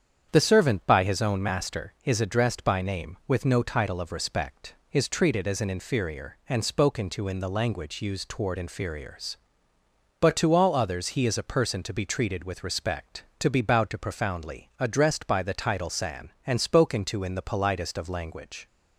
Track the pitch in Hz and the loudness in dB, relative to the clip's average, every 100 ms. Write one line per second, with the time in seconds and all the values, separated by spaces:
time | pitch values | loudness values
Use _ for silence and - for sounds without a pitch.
0 | _ _ _ 156 - 220 151 95 - 104 | _ _ _ 4 8 6 6 0 6 6
1 | 95 95 107 98 98 92 - - - _ | 6 0 0 0 0 -2 -4 -8 -10 _
2 | - 110 101 120 120 - - 95 92 92 | -2 0 2 2 2 0 0 0 0 -4
3 | 80 85 - 131 135 123 117 127 101 90 | -6 -12 -2 0 4 2 2 0 0 -2
4 | 87 85 - - 73 _ - - _ 147 | -6 -6 -4 -4 -4 _ -20 -20 _ -2
5 | - - 180 113 92 98 104 92 - 123 | -2 0 2 2 -2 -2 -2 -4 -4 -2
6 | 87 71 69 - _ 123 - - 143 - | -2 -6 -12 -16 _ -4 -2 2 2 2
7 | 95 - 98 95 92 101 120 95 76 - | -6 -4 -4 -4 -4 -2 -2 -2 -8 -6
8 | 104 98 - - 98 90 87 - 92 76 | -6 -6 -8 -6 -4 -4 -6 -6 -6 -6
9 | 65 - - - _ _ _ _ _ _ | -12 -12 -12 -12 _ _ _ _ _ _
10 | _ _ 165 - 165 165 190 143 101 90 | _ _ 4 4 4 6 6 4 0 -2
11 | - - 117 107 - 135 117 98 - 98 | -4 0 0 0 -2 -2 0 -2 -6 -6
12 | 98 - 110 90 90 87 92 - - 78 | -4 -2 -2 -2 -8 -8 -6 -4 -4 -4
13 | _ - - _ 147 127 107 117 107 104 | _ -20 -20 _ 0 2 2 2 2 -4
14 | 110 - 107 87 80 - - _ 123 113 | -8 -4 -4 -4 -8 -12 -16 _ -2 2
15 | 156 - - 98 92 92 120 98 85 - | 2 2 0 0 0 -4 -2 -2 -4 -4
16 | 85 65 - _ - 120 - 165 160 110 | -6 -8 -16 _ -4 -2 4 4 4 0
17 | 95 107 92 92 - 101 98 92 85 - | -2 -4 -4 -4 -4 0 0 0 -4 -6
18 | 82 87 82 - - - - _ _ | -6 -6 -6 -12 -14 -18 -18 _ _